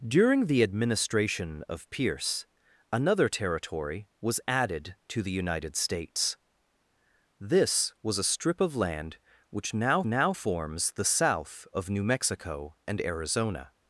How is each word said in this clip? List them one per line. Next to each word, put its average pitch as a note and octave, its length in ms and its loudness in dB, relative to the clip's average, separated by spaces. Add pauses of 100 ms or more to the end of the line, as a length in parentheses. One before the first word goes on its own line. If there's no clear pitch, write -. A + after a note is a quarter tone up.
During A3 420 6
the C3+ 160 6
administration G#2 1040 0
of - 220 -8
Pierce - 560 -2 (440)
another C3+ 380 2
territory E2 800 -4 (100)
was A2+ 280 -2
added F#2+ 480 -2 (140)
to A2+ 120 -4
the F#2+ 100 -4
United E2+ 440 -4
States. - 640 -4 (1000)
This B2+ 640 2
was G#2 160 -2
a G2 60 -2
strip - 360 0
of F3 160 2
land D#2+ 420 -2 (340)
which - 240 -4
now C3 300 2
now C3+ 260 2
forms E2 600 -2
the G2 120 -4
south G#2+ 680 0
of F#2+ 180 -4
New G2+ 140 0
Mexico E2 720 -2 (100)
and G2+ 140 -4
Arizona. E2 720 -2 (160)